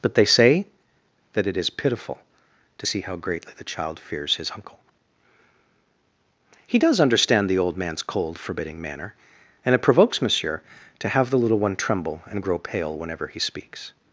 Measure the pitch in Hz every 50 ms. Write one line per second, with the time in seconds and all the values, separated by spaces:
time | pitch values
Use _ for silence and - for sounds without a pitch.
0 | - 110 - - 104 - - - 117 120 147 185 202 _ _ _ _ _ _ _
1 | _ _ _ _ _ _ _ 110 92 98 87 92 85 - - - - 143 120 107
2 | - - 71 - _ _ _ _ _ _ _ _ _ _ _ - - - - 101
3 | - - 92 85 - 95 87 82 - - - - - - - - 80 80 80 -
4 | - - 85 76 73 73 - - 80 - - 107 - - - _ _ _ _ _
5 | _ _ _ _ _ _ _ _ _ _ _ _ _ _ _ _ _ _ _ _
6 | _ _ _ _ _ _ _ _ _ _ - _ _ _ - 240 262 330 277 190
7 | 151 131 117 104 - - 123 104 101 92 92 92 90 90 82 92 90 85 78 -
8 | - - - 104 87 80 85 - - - 90 85 80 78 78 82 82 76 71 71
9 | 80 107 - _ _ _ _ _ _ _ _ _ _ 127 127 123 - - 123 147
10 | 208 254 - - - 110 - - - 80 78 - _ - - - - - _ _
11 | - 95 - 135 131 123 135 127 117 110 113 104 104 101 98 - - - 110 95
12 | 80 82 78 80 - - 107 101 92 95 87 82 - - - 98 82 76 78 76
13 | 82 82 82 82 76 76 - - - - _ - - _ - - - - _ _
14 | _ _